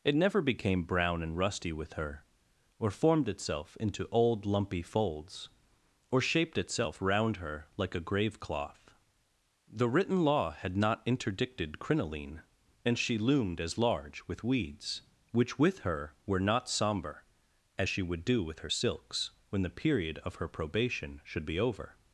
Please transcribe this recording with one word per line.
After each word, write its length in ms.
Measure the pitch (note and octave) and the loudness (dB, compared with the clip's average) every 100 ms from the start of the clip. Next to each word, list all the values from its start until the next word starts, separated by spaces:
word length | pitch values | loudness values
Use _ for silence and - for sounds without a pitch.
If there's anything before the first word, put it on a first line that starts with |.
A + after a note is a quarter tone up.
It 120 | - | 4
never 260 | C#3+ F#3+ G3+ | 4 4 4
became 440 | C#3 G#2+ G2+ F#2 | 0 0 2 0
brown 360 | E2 F2+ F2 E2+ | 2 2 2 0
and 160 | D#2+ E2 | -2 0
rusty 340 | G2 - E2+ | 0 0 -6
with 220 | D#2 D2+ | -6 -6
her, 320 | - D2+ D2 _ _ _ _ _ _ | -6 -8 -8 _ _ _ _ _ _
or 100 | A2 | -4
formed 400 | - D#3 D#3+ A2 | 2 4 4 2
itself 480 | F#2 - D2+ D#2 - | -4 -4 -4 -6 -4
into 280 | G#2+ - F#2 | -4 -2 0
old 380 | A#2 A#2 A2+ G2+ | 4 4 2 0
lumpy 340 | G2+ G2 F2+ | 0 0 -4
folds, 680 | E2+ A2 G#2 D#2 - - - _ _ _ _ _ _ | -2 0 0 -2 -10 -16 -16 _ _ _ _ _ _
or 100 | B2+ | 0
shaped 380 | - E3 E3 G#2+ | 2 0 0 -2
itself 420 | F2+ - D#2 - | -2 -2 -2 0
round 380 | F#2+ G2+ A2+ G2+ | 2 4 2 0
her 300 | E2 D2+ - - | -6 -8 -10 -4
like 160 | F#2 | -2
a 140 | F2+ E2 | -2 -2
grave 320 | G2+ G#2+ - | 0 0 -2
cloth. 560 | - D2+ C#2 - - _ _ _ _ _ _ _ _ | -6 -4 -6 -10 -20 _ _ _ _ _ _ _ _
The 220 | G#2+ A#2+ | 0 2
written 360 | C#3+ G3 F#3+ | 2 2 2
law 260 | D3+ C#3+ E2+ | 4 4 0
had 240 | E2 G2 | -2 -2
not 280 | F#2+ G#2+ A2 | 2 2 2
interdicted 720 | - B2+ - F#2+ B2 - D#2+ - | 0 0 -2 -2 -4 -2 -8 -6
crinoline, 640 | - D3+ E2 D#2 C#2+ D#2 - _ _ _ | 0 0 0 -6 -8 -12 -16 _ _ _
and 140 | A#2+ A#2+ | -2 0
she 220 | - A2+ | 0 2
loomed 420 | A2+ C#3+ G2+ E2 | 4 4 2 -2
as 160 | E2 - | -4 2
large 500 | A#2 F2 C#2+ - - | 2 2 -4 -14 -10
with 160 | F2 | -6
weeds, 600 | A2+ C3 D#2 D2 - - - _ _ | 0 0 -2 -8 -10 -10 -12 _ _
which 260 | A#2 A#2+ - | 2 2 4
with 200 | E3 - | 4 4
her 360 | F#2+ D#2 D2+ _ | -2 -2 -6 _
were 160 | - F#2+ | -2 2
not 260 | G2 A#2+ - | 4 2 0
sombre, 540 | - G#2+ G2+ D#2 C#2+ _ _ _ _ _ - | 0 0 0 -4 -12 _ _ _ _ _ -4
as 100 | F#2+ | -2
she 160 | - | -2
would 220 | F2 E2+ | -2 -2
do 180 | E2+ B2 | 2 2
with 180 | D#2+ D#2 | 0 -6
her 120 | D#2 | -6
silks 640 | - A#2 - _ - - _ _ | 0 0 -2 _ -8 -8 _ _
when 140 | G2+ | -2
the 60 | F2+ | -2
period 500 | - D#3 C3 D#2+ D2+ | 0 0 2 0 -4
of 160 | - | -8
her 120 | - E2+ | -6 -8
probation 720 | - D#2+ G#2 B2 - D2 C#2+ | -4 -2 0 0 -2 -8 -12
should 220 | - F#2+ | -8 -6
be 140 | D#2 E2 | -2 0
over. 360 | B2 G2 - - _ | 0 -2 -12 -16 _